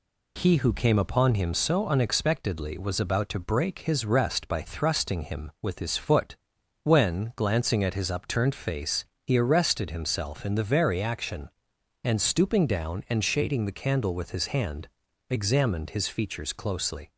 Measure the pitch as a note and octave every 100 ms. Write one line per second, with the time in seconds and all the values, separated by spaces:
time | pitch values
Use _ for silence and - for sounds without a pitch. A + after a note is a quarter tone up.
0 | _ _ _ - F3+ E3 B2 - A#2 G#2+
1 | F#2+ B2 C3 G#2+ E2+ E2+ - F#3 G#3+ C#3
2 | A#2 - D3+ D#3+ G#2+ D#2+ D2+ D#2+ G2 F#2+
3 | F#2 F#2+ G#2 G2 F2 A2 F#3 - - D3+
4 | G#2+ B2+ G#2+ - - E2 - - D#3 D#3+
5 | - F2+ D2 D#2 D2 _ G#2 - E2 -
6 | - D3 - - _ _ _ _ D#3 D#3
7 | G2+ E2+ A2+ - G#2 A2+ - A2 F#2+ G2
8 | F2+ F2+ - A#2 C3 - - D#2 D2 -
9 | - _ - B2 A#2+ D#3+ E3 - E2 E2
10 | D2+ - D2 D2+ G#2 G#2 G#2 D3 D3+ F2+
11 | A2 A#2 - E2 - _ _ _ _ _
12 | B2+ A2 - - F#3+ G#3+ D3+ F#2 D#2 F#2
13 | - A2+ - D3 - C3+ G2+ - C3+ C#3
14 | G2+ F2 F2 F#2 - C#3+ F#2+ D2 - _
15 | _ _ _ B2 G2+ C3+ C3 E2+ D#2 G#2+
16 | - - G#2 - D2+ - G#2+ F#2 - D2
17 | D#2